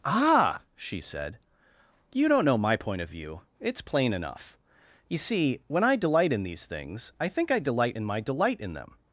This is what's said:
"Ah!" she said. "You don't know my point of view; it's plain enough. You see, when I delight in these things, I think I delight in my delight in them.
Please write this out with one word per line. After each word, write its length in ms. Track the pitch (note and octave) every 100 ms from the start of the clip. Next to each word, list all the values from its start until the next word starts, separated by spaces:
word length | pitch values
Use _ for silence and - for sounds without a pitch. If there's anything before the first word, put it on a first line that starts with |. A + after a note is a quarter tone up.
"Ah!" 580 | - G#3 D4+ D4+ G#2 - _
she 260 | _ - F#2+
said. 360 | - D2 D2 - _ _ _ _ _ _ _
"You 160 | B3+ D#4
don't 160 | C#4+
know 120 | D3 A#2
my 200 | G#2 A2+
point 240 | - F#2
of 80 | E2
view; 320 | E2 D2+ E2+ _ _
it's 220 | A#3 B3+
plain 320 | - D3 B2+
enough. 440 | F#2 D#2 - - - _ _ _ _ _
You 80 | E3
see, 440 | - G#3+ D3 A#2 _
when 160 | D#3+
I 120 | A#3 C4+
delight 340 | E3+ D#3 F3
in 120 | A2+
these 240 | F#2 E2 -
things, 460 | D#2+ C#2+ G#2+ - _
I 100 | E3+
think 220 | D#4+ E4+
I 80 | B3+
delight 380 | C#3 A#2 A#2+
in 100 | -
my 160 | G#2+ G#2+
delight 400 | G#2+ C3+ G#3+ -
in 140 | G2+
them. 240 | D2 A#1 _ _